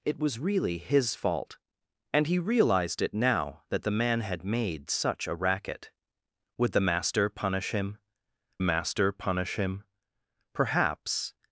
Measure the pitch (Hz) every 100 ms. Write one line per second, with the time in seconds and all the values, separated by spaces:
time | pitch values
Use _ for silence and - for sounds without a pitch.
0 | - 143 151 113 165 202 104 87 - 143
1 | 120 - 95 82 - - _ _ _ _
2 | _ 151 151 180 175 240 143 95 87 -
3 | 95 107 123 104 71 71 _ 98 107 107
4 | 120 117 101 90 92 120 107 78 69 -
5 | - - - 82 92 95 - 73 - _
6 | _ _ _ _ _ - 120 101 92 85
7 | 90 110 104 - 98 95 - 107 98 104
8 | _ _ _ _ _ - 92 82 - -
9 | 98 - 98 92 92 - 95 98 - _
10 | _ _ _ _ _ - 123 156 104 -
11 | - - - _ _